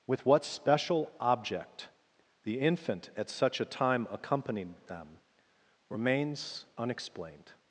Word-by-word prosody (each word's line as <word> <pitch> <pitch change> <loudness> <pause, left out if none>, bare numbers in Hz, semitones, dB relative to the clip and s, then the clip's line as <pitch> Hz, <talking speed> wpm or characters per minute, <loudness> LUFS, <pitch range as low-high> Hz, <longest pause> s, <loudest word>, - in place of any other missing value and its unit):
With 130 +1 -1
what 145 +3 +7
special 150 +2 +2
object 125 0 -1 0.5
the 110 +4 -3
infant 160 - 0
at - - -5
such - - +1
a - - 0
time 130 -3 +1
accompanied 105 -10 -3
them 80 -3 -14 0.7
remains 140 +6 -1
unexplained. 120 +1 -7
130 Hz, 110 wpm, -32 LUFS, 110-145 Hz, 0.7 s, what